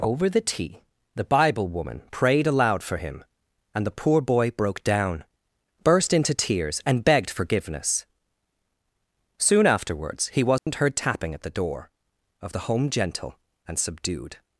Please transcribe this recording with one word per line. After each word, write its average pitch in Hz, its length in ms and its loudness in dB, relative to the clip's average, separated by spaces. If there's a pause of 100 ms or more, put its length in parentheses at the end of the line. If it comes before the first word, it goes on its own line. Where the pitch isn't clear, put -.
Over 139 280 0
the 214 120 2
tea, - 400 -8 (340)
the - 80 -4
Bible 135 440 2
woman 76 420 -8
prayed 143 380 2
aloud 120 360 2
for - 140 -6
him, 73 300 -8 (500)
and 104 120 -2
the 98 40 -2
poor 156 300 2
boy 120 300 2
broke 101 320 -4
down, 98 420 0 (580)
burst 180 300 4
into 156 220 2
tears, 82 500 -2
and 127 180 0
begged 139 280 4
forgiveness. - 760 -4 (1300)
Soon 208 260 4
afterwards 85 640 0
he 135 140 0
wasn't 131 320 0
heard 143 220 0
tapping 90 360 -4
at 73 80 -10
the - 80 -10
door 80 400 -6 (540)
of 92 100 -10
the - 160 -8
Home 123 220 0
gentle 95 500 -4 (280)
and 82 120 -6
subdued. 82 580 -6 (220)